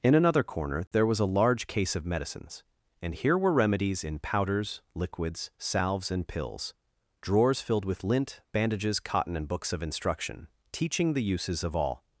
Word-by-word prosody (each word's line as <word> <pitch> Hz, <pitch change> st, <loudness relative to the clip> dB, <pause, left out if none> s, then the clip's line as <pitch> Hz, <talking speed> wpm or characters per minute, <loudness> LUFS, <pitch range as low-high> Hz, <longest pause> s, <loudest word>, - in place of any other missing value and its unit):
In 125 Hz, +4 st, +8 dB
another 160 Hz, -3 st, +6 dB
corner 80 Hz, -3 st, -4 dB
there 110 Hz, 0 st, +5 dB
was 110 Hz, -1 st, +2 dB
a 100 Hz, -3 st, +2 dB
large 115 Hz, +4 st, +4 dB
case 95 Hz, -3 st, 0 dB
of 85 Hz, -3 st, -4 dB
medicines, 85 Hz, -4 st, -6 dB, 0.4 s
and 85 Hz, -1 st, -4 dB
here 145 Hz, -, +3 dB
were 190 Hz, -1 st, +4 dB
remedies 100 Hz, -, +3 dB
in 75 Hz, 0 st, -5 dB
powders, 100 Hz, +4 st, -1 dB
liquids, 85 Hz, -2 st, -5 dB
salves 95 Hz, 0 st, 0 dB
and 90 Hz, -2 st, -3 dB
pills, -, -, -6 dB, 0.5 s
drawers 115 Hz, +7 st, +4 dB
filled 105 Hz, -4 st, 0 dB
with 95 Hz, -1 st, -3 dB
lint, 130 Hz, +7 st, 0 dB
bandages, 105 Hz, -1 st, +1 dB
cotton, 85 Hz, 0 st, -1 dB
and 75 Hz, -1 st, -5 dB
books 90 Hz, +4 st, -3 dB
of 85 Hz, -2 st, -4 dB
instruction 75 Hz, -, -3 dB, 0.2 s
teaching 165 Hz, 0 st, +1 dB
the 135 Hz, -4 st, 0 dB
uses 90 Hz, -4 st, -1 dB
of 85 Hz, -3 st, -3 dB
all. -, -, -1 dB
100 Hz, 170 wpm, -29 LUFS, 90-115 Hz, 0.5 s, In